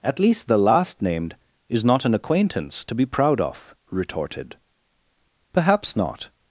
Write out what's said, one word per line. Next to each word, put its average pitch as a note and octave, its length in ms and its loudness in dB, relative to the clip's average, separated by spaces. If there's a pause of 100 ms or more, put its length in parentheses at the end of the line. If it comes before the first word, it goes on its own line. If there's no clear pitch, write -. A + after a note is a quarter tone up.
"At - 160 -2
least A3 280 2
the A#2 100 4
last G#2+ 440 2
named E2+ 340 -2 (340)
is A2+ 160 -2
not B2 200 4
an A2+ 100 4
acquaintance D#3 720 -2
to A#2 100 -8
be B2+ 100 2
proud C3+ 340 0
of," - 360 -6 (160)
retorted. D#2 680 -8 (960)
"Perhaps F#3 420 0
not. D2 360 -4 (200)